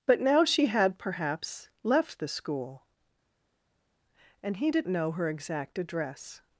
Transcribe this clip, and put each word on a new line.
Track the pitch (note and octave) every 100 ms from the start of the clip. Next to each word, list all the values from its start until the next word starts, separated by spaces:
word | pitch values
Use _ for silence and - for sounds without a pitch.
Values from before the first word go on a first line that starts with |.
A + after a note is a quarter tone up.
But | - B3
now | C4 D4
she | D#4+ -
had | C#4+ A3 G3 F#3
perhaps | G3+ F3+ D3+ D#3 - - - _
left | A3 C#4 D#4+ -
the | D3
school, | - - C#3+ B2+ C3+ _ _ _ _ _ _ _ _ _ _ _ _ _ _ _ _
and | G#3 F#3+
he | D4+
did | D#4+ D#4+
know | F3+ D#3+
her | E3 E3
exact | D#3 - D#3 C#3 -
address. | F3 E3+ C#3+ - - - _